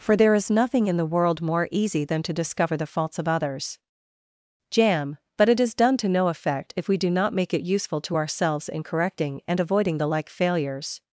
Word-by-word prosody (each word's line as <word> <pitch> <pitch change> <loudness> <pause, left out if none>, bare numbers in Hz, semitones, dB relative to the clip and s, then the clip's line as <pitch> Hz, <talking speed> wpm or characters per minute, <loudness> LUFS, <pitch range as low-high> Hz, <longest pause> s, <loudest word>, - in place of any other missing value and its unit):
For 215 -1 +3
there 220 0 +7
is 205 -1 +1
nothing 230 +1 +3
in 180 -2 +1
the 170 - +1
world 170 0 +1
more 170 +1 0
easy 185 -6 -1
than 160 +2 -2
to 165 - -4
discover 165 0 -1
the 155 0 -4
faults 160 +2 -4
of 170 - -4
others; 150 -4 -2 0.9
jam 160 -11 +2 0.2
but 210 - +6
it 240 +1 +5
is 240 -3 +1
done 240 +3 +5
to 215 -5 -1
no 185 0 +3
effect 150 -4 -3
if 180 - -5
we 195 - +2
do 185 -2 0
not 185 +4 +1
make 185 -2 -1
it - - +1
useful 180 -5 -2
to 165 +1 -3
ourselves 155 0 -1
in 155 - -6
correcting 160 -4 -3
and 175 +1 -1
avoiding 180 -2 +1
the 150 -1 -1
like 155 0 -2
failures. 155 -6 -2
170 Hz, 215 wpm, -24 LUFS, 155-195 Hz, 0.9 s, there